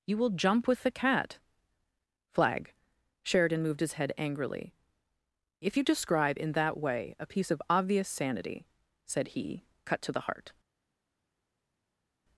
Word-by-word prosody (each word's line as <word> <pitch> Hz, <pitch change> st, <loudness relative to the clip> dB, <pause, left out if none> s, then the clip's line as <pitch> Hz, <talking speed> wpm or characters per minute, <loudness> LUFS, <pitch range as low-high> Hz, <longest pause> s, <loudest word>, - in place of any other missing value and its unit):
You 205 Hz, +2 st, 0 dB
will 245 Hz, +2 st, +3 dB
jump 195 Hz, +5 st, +3 dB
with 255 Hz, -2 st, +3 dB
the 255 Hz, -, +3 dB
cat!" 260 Hz, +2 st, +1 dB, 0.9 s
flag -, -, +2 dB, 0.5 s
Sheridan 170 Hz, -4 st, +4 dB
moved 155 Hz, -1 st, -2 dB
his 160 Hz, -3 st, 0 dB
head 140 Hz, -2 st, -2 dB
angrily." 145 Hz, -2 st, -4 dB, 0.9 s
If 200 Hz, +7 st, -2 dB
you 280 Hz, -, +4 dB
describe 160 Hz, -, +2 dB
in 155 Hz, -1 st, -3 dB
that 155 Hz, 0 st, +2 dB
way 125 Hz, -6 st, -3 dB
a 155 Hz, -, -7 dB
piece 190 Hz, +2 st, -3 dB
of 170 Hz, -4 st, 0 dB
obvious 190 Hz, +2 st, +3 dB
sanity," 130 Hz, -, -4 dB, 0.4 s
said -, -, -2 dB
he, -, -, -7 dB, 0.2 s
cut -, -, -1 dB
to -, -, -3 dB
the -, -, -4 dB
heart. -, -, -7 dB
170 Hz, 140 wpm, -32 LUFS, 150-205 Hz, 0.9 s, Sheridan